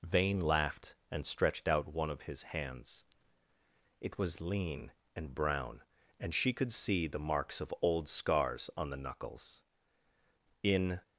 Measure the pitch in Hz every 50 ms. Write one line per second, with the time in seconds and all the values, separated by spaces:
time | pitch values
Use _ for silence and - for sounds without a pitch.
0 | - 82 - 92 95 98 101 95 85 78 78 78 76 73 - - - - - _
1 | _ _ 82 80 76 - - - 90 80 - - - 85 78 76 73 78 76 80
2 | 80 76 73 71 - - 71 - - - - 80 71 65 64 62 62 - - -
3 | - _ _ _ _ _ _ _ _ _ _ _ _ _ _ _ _ _ _ _
4 | - 98 - - 98 87 - - 82 87 101 101 92 82 71 64 57 - - _
5 | _ _ _ - 80 69 64 73 76 76 73 69 65 58 57 - - _ _ _
6 | _ _ _ _ 110 90 80 - - 131 123 - 139 120 - - - - 101 87
7 | 82 78 76 76 76 76 76 73 71 - - - 92 - - - - 87 85 82
8 | 78 - - - - - 80 76 69 62 62 60 - - - - 78 71 69 67
9 | 65 65 - _ - 55 57 - - - - - _ _ _ _ _ _ _ _
10 | _ _ _ _ _ _ _ _ _ _ _ _ - 101 98 95 92 90 90 87
11 | _ _ _